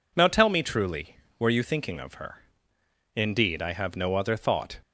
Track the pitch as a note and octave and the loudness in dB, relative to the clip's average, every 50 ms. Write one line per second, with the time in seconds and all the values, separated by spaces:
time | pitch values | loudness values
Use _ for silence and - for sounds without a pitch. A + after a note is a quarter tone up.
0 | _ _ _ E3 F3 F#3+ - A3 A3 G#3+ F#3+ E3+ - - - A#2 G2 F2+ E2 D2+ | _ _ _ 4 4 4 6 6 4 4 4 0 -2 0 0 0 0 0 -2 -6
1 | D#2 - - - _ _ _ _ A#2 A#2 A#2 A#2+ A#2+ - D#3 D#3 - - F2+ C#2+ | -8 -10 -18 -20 _ _ _ _ 2 2 2 2 0 0 -4 -4 -4 -6 -8 -10
2 | - - - - - - - - _ _ _ _ _ _ _ _ _ _ _ _ | -12 -14 -12 -12 -12 -14 -14 -18 _ _ _ _ _ _ _ _ _ _ _ _
3 | _ _ _ A2 G#2+ G#2+ G2+ A#2 A2+ F#2 D#2+ D2+ E2+ E2+ E2+ F#2+ G2 F2+ F2 F#2 | _ _ _ -2 -2 0 2 2 2 2 0 -4 -6 -6 -4 -4 -6 -6 -4 -4
4 | F#2 F#2 F#2+ G2 G2 - A2+ G#2 - C3 G#2+ D#2+ - - - - _ _ | -2 0 0 0 0 -2 -4 -2 0 -2 0 0 -2 -8 -14 -18 _ _